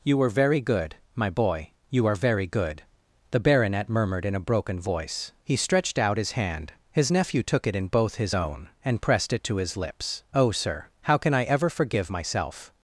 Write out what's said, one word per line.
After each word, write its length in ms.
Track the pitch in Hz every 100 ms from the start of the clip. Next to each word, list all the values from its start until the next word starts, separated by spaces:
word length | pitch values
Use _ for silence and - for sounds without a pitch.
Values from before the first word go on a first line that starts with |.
"You 140 | 143 139
were 120 | 127
very 320 | 107 139 147
good, 340 | 120 104 80 - _
my 140 | - 104
boy, 420 | 87 107 80 78 _ _
you 180 | 127 110
are 80 |
very 320 | 101 127 107 92
good," 340 | 113 82 78 - _ _ _ _
the 100 | 127
baronet 480 | 123 139 107 98 104
murmured 380 | 113 104 92
in 80 | 98
a 60 | 98
broken 400 | 87 113 - 92
voice. 520 | 87 82 - - - _
He 120 | -
stretched 440 | 135 - 185 - -
out 180 | 107 104
his 140 | 101
hand. 420 | - 95 78 76 - _
His 220 | - 135
nephew 320 | 143 147 139
took 240 | - 139 120
it 80 |
in 140 | 95 92
both 260 | 117 110
his 200 | - 104
own, 360 | 98 80 73 80 _
and 180 | 127 117
pressed 300 | - 113 -
it 100 | 120
to 120 | - 101
his 200 | 92 101
lips. 460 | 87 - - - _
"Oh, 180 | 139 127
sir! 340 | 101 - 76 - _
how 160 | - 147
can 140 | 160
I 100 | 139
ever 260 | 123 139 165
forgive 420 | - 131 107 87
myself?" 640 | 92 - 107 71 - - _ _